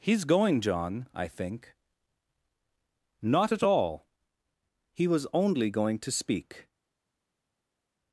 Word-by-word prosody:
"He's 205 -2 +2
going, 175 - +4
John, 105 +5 -3
I 90 - -5
think!" 95 +6 -10 1.5
Not 200 - +3
at 225 - -1
all. 135 - +2 0.9
He 175 - 0
was 160 -5 +1
only 165 - +2
going 110 +1 -1
to - - -7
speak. - - -4
125 Hz, 105 wpm, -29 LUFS, -, 1.5 s, going